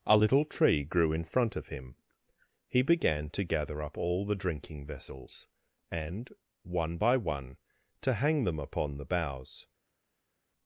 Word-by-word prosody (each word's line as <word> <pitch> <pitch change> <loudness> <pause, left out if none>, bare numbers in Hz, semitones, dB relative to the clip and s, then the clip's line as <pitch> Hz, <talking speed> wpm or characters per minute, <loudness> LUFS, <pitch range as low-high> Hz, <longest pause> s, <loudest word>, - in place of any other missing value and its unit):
A 105 - +8
little 120 +8 +6
tree 75 - +3
grew 80 0 +3
in 80 +1 -1
front 120 +6 +1
of - - -6
him. 65 -4 -9 0.7
He 125 - +4
began 80 - +3
to 100 - -1
gather 75 -3 -2
up 75 - -6
all 90 +3 0
the 105 0 +1
drinking 80 -5 -4
vessels, 65 - -9 0.4
and, 85 +9 -4 0.3
one 85 -2 -2
by 120 +8 +5
one, 70 - -4 0.5
to 130 - +3
hang 145 +4 +2
them 80 -4 0
upon 70 0 -3
the 70 - -7
boughs. 70 -6 -3
85 Hz, 150 wpm, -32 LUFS, 75-105 Hz, 0.7 s, A